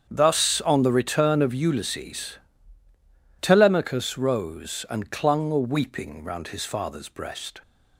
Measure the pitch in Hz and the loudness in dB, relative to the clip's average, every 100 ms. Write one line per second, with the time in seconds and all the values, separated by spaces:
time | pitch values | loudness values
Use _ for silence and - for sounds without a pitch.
0 | _ 117 156 - - - 170 143 127 123 | _ 2 4 4 0 0 2 4 4 2
1 | 123 - 151 151 139 127 165 131 90 - | 2 2 4 4 2 0 0 0 -4 -8
2 | - - - - _ _ - - _ _ | -10 -12 -14 -16 _ _ -20 -20 _ _
3 | _ _ _ _ - 196 208 180 - 127 | _ _ _ _ 4 8 8 4 0 -4
4 | - - 131 120 82 80 80 - - 113 | -6 -2 0 0 -4 -10 -12 -12 -8 -8
5 | 101 - 151 151 151 151 120 151 139 - | -6 0 0 2 0 -2 0 -2 -4 -8
6 | 92 76 80 85 80 87 - 107 85 73 | -10 -12 -10 -8 -8 -10 -6 -6 -6 -8
7 | 73 - 76 - - - _ _ _ | -14 -12 -12 -10 -14 -16 _ _ _